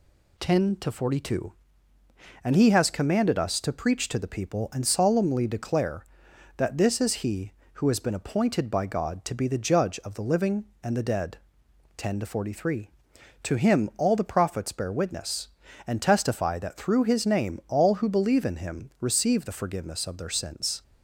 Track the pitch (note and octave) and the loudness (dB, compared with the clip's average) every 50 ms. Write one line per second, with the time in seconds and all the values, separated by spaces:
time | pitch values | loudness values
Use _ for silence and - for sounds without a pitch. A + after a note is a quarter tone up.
0 | _ _ _ _ _ _ _ _ - - F3+ F3+ F#3+ G3 G3 - - - - - | _ _ _ _ _ _ _ _ 0 2 4 4 4 2 0 -2 -4 -6 -4 -2
1 | B2+ B2+ C#3 C#3+ - - A2+ - - F#2 - _ _ _ _ _ _ _ _ _ | -2 0 0 -2 -2 -2 -4 -4 -4 -8 -14 _ _ _ _ _ _ _ _ _
2 | _ _ _ _ - - - - - B2 C3+ F3+ A#3 A#3 G3+ F#3 D#3+ - - - | _ _ _ _ -20 -20 -20 -8 -2 2 6 6 8 8 8 6 4 4 0 0
3 | D3 C#3+ F3+ G#3+ A3+ F3+ A#2+ F#2+ E2+ - - - - D3+ C#3 - - A#3+ B3 B3 | 0 2 2 4 2 2 2 2 0 -2 -4 -4 -4 -4 -6 -2 0 0 0 0
4 | - - - A2 F#2 - - G#2+ F#2+ - - G#2 A2+ - - C3 B2 - - - | -2 -4 -4 -4 -4 -4 -6 -8 -8 -6 -4 -6 -6 -4 -6 -4 -2 0 2 4
5 | F3+ G3+ A3+ A#3 G#3 D#3+ C3 B2 B2 A#2 A2+ A2 - - D#3+ D#3 A#2+ D#2+ D2 G2+ | 4 4 4 4 2 2 2 0 0 -2 -2 -6 -4 0 0 0 0 0 -4 -8
6 | - - - - - - - - - - - - C3+ - C#3 C#3+ F#3 A#3 A#3 - | -14 -18 -20 -20 -20 -20 -20 -20 -20 -20 -4 -2 -2 -2 2 2 2 2 4 2
7 | B3+ A#3 - - - B2 G#2 F#2+ F#2+ G2+ _ _ _ _ _ - D3 C#3+ A#2+ - | 0 -2 -2 -2 -2 -2 -2 -2 -6 -8 _ _ _ _ _ -2 0 0 0 0
8 | - A#2+ G#2 F#2+ - - - G3+ A#3 A#3+ - - D3 A2 G#2+ G2 G2 F#2+ - F2 | -2 -4 -4 -4 -6 -4 -2 0 0 0 0 -2 -4 0 -2 -2 -2 0 -2 -4
9 | D#2+ D#2 F2 F#2+ _ - B2 B2 C3 B2+ C3+ B2+ A2+ - E3+ E3+ C3 F#2+ - - | -2 -4 -6 -8 _ -10 -4 -2 -2 -2 -2 -2 0 2 4 4 4 2 -4 -8
10 | - G#2 G2+ - G#2 A#2 D#3 E3+ F#3+ G3 G3+ G#3 G#3 - _ _ - A#2+ A#2 B2 | -12 -12 -8 -6 -2 0 0 0 2 0 -2 -2 -4 -8 _ _ -6 -4 -2 -2
11 | A#2+ A#2 A2+ G2+ F2 E2+ - - _ _ _ _ _ _ _ _ _ _ _ - | 0 0 0 -2 -2 -6 -8 -16 _ _ _ _ _ _ _ _ _ _ _ -8
12 | - G#2 G2+ G2+ G#2+ - - A2 G2+ G#2 G#2 - - E3 D#3 A2 G#2 - _ _ | -6 -4 -4 -4 -6 -4 -4 -4 -4 -4 -8 -4 -4 -4 -4 -4 -6 -12 _ _
13 | _ _ _ - - - - _ - - D3 A#2+ C3+ A3 G#3 C3+ G#2+ G2+ - - | _ _ _ -20 -20 -20 -20 _ -2 -2 0 4 4 4 6 4 2 0 -2 -2
14 | D3 F#3 A3 G#3+ F#3+ - - F#3 F3 D#3+ - G#2+ G2+ - - - G2+ F2+ G2 C3+ | 0 2 2 2 0 2 4 2 2 4 0 -6 -6 -6 -6 -6 -4 -4 -2 -2
15 | F#3+ F3+ - E2 - - - - - - _ _ _ - - - - - A#2+ A2 | -4 -4 -4 -8 -8 -6 -8 -8 -8 -12 _ _ _ -20 -20 -14 -6 -4 -4 0
16 | - F#3 G3+ G3+ - - G#2+ - F#2+ E2+ E2+ F2 G2 F#2+ - - - - G#3+ B3+ | 4 4 4 4 4 -2 -2 0 -2 -2 -2 -2 -6 -8 -10 -6 -2 2 2 4
17 | B3 G#3+ A#3+ A3+ - G#3 G#3+ F3+ A#2+ F2+ E2 - _ - B2+ C#3 E3 F#3+ G#3 F#3+ | 4 4 2 2 2 2 2 2 0 -2 -4 -8 _ -2 2 4 4 4 4 2
18 | - G#2+ G3 G3 G3 A3 C4 C4+ - A2 F2 D#2+ F2 F2 E2 E2 A#2 - _ _ | 0 0 2 2 2 4 2 2 2 -2 -4 -4 -6 -8 -8 -8 -12 -14 _ _
19 | B2 B2 - - - A3+ B3 G#3 - - - - G2+ F#2+ G2 F#2 E2+ E2 E2 - | -2 0 0 2 2 2 0 0 -2 -6 -8 -6 -6 -6 -4 -6 -6 -8 -8 -8
20 | - F#2+ F2+ F2 F2 E2+ - - - E2+ - - - - - - _ _ _ _ | -8 -8 -8 -10 -8 -6 -4 -4 -6 -6 -8 -6 -6 -6 -6 -6 _ _ _ _